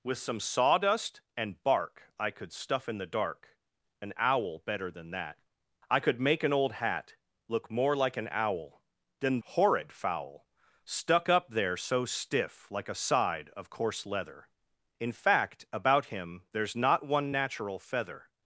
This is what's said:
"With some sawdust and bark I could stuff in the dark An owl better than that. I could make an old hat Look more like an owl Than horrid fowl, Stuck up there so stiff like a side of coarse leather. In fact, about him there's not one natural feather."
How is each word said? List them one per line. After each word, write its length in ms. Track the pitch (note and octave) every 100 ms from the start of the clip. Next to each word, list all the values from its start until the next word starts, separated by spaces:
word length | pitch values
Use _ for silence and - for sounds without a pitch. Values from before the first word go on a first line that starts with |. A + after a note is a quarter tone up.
"With 140 | A#2+ B2+
some 220 | - A2+
sawdust 800 | - - C3 F3 G3 A3 - - _ -
and 240 | A2 F2
bark 480 | C3+ A#2 E2+ - - -
I 120 | G#2+
could 200 | - F#2
stuff 380 | - - C3 -
in 80 | G#2+
the 80 |
dark 540 | F2+ A2 F#2 D2 - _ _ _ _ _
An 120 | G2+ -
owl 460 | B2 C3+ F#2+ D#2+
better 240 | - G2+ F#2
than 220 | E2+ E2
that. 260 | F#2 D#2+ - _ _ _ _ _
I 80 | C3+
could 200 | C#3 A#2+
make 240 | C3+ D#3+
an 80 | D3
old 220 | C#3+ C3+
hat 400 | G#2+ A2+ E2+ - - _ _ -
Look 220 | A2+ -
more 260 | A2+ C3+
like 220 | C#3+ C3 B2+
an 100 | A2
owl 500 | G2+ A2 F2+ D2 _ _ _ _ _
Than 220 | C3+ B2+
horrid 480 | - - G3+ G#2+ D2+
fowl, 560 | - F#2+ E2 C#2 C#2+ _ _ _ _
Stuck 440 | - - - E3 -
up 220 | F3 -
there 260 | A2 F#2+ F2+
so 280 | - B2+
stiff 680 | B2 - - C3 G2 - -
like 180 | G2+ G2+
a 60 |
side 560 | G2 - C3+ G2+ E2 D2+ -
of 120 | F#2
coarse 380 | - A2+ - G2+
leather. 420 | G2+ E2 C2+ - _ _ _ _ _
In 100 | A#2
fact, 560 | - G3 F3+ G2+ - -
about 340 | G#2+ F#2 C#3 -
him 360 | G#2 F2 F2 _
there's 240 | A2 G#2 A#2
not 300 | C3 E3 D3
one 280 | C#3+ C#3+
natural 480 | C#3 C3+ - G2+ F#2+
feather." 500 | - B2+ F#2+ C#2+ - _